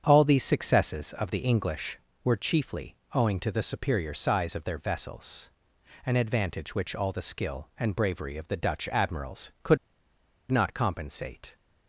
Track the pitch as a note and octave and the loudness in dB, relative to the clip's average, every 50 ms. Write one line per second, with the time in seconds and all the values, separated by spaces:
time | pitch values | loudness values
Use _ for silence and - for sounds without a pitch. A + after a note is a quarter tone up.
0 | - D#3 D3 D3+ D3+ C#3+ C#3+ C3 - - C#3 - - - D3 G#2+ F#2+ - - D#2 | 8 8 8 8 8 8 4 4 4 2 2 2 2 4 4 4 4 2 -2 -4
1 | D2 - - - G#2+ F2+ - F2+ - B2+ A#2+ G#2+ - F2+ D#2 - - - - - | -6 -6 -4 -4 -4 -2 -2 -2 2 2 2 2 2 0 -4 -4 -6 -10 -10 -12
2 | _ _ _ _ _ B2+ A#2+ - - - - D#3+ C3+ - - E2+ F2+ D#2+ _ _ | _ _ _ _ _ 0 0 0 0 0 0 0 0 0 -6 -8 -8 -10 _ _
3 | _ _ - C#3 A#2 A2 G2 F2+ - A2+ F#2 A2 G2 - - - - C#3 B2+ G2 | _ _ 0 2 2 2 2 0 -2 -2 -2 0 -2 -2 -4 -4 -2 0 0 0
4 | D#2+ D2+ D2 - - A2+ G#2+ G2 F2 E2+ - E2+ - F#2 E2 D#2 - G2+ F2 - | 0 -2 -4 -2 0 0 2 0 0 -2 -4 -6 -4 -4 -6 -4 -2 -4 -4 -2
5 | - - - - - - - - - - _ _ _ _ _ _ _ - - - | -4 -8 -10 -10 -8 -8 -8 -8 -10 -14 _ _ _ _ _ _ _ -20 -20 -10
6 | - B2+ B2 B2 A#2+ A2 A#2+ A2+ G2+ F2 - E2 D#2 - - G2+ F2+ - - - | -4 0 0 0 2 2 0 0 0 -2 -4 -8 -10 -4 -4 -4 -4 -4 -4 -4
7 | G2+ G2 F#2 F#2 E2+ - - - G#2 D#2+ C2+ C2+ D#2 _ _ - B2 A2+ F#2 - | -4 -4 -2 -2 -4 -4 -4 -2 -4 -4 -4 -8 -10 _ _ -4 -4 -2 0 0
8 | A2 G2 F2 - D#2 C#2 C#2+ D#2 D#2+ - G2+ E2+ - G2 D2+ - - - A#2 A#2 | 0 0 0 -4 -6 -8 -8 -8 -6 -6 -4 -2 0 -2 -2 -2 -6 -2 0 0
9 | G2 - E2+ D2 C#2 C2 - - - - _ _ _ - D#3+ - _ _ _ _ | 0 0 -2 -6 -6 -8 -8 -10 -10 -10 _ _ _ 2 2 2 _ _ _ _
10 | _ _ _ _ _ _ _ _ _ - B2+ B2 G2 - - - B2 G2+ E2+ - | _ _ _ _ _ _ _ _ _ 0 2 2 2 2 0 0 0 0 0 -2
11 | D#2 C#2 - - - C2 C#2 - - - - _ _ _ _ _ _ | -8 -6 -6 -6 -6 -8 -10 -14 -18 -20 -20 _ _ _ _ _ _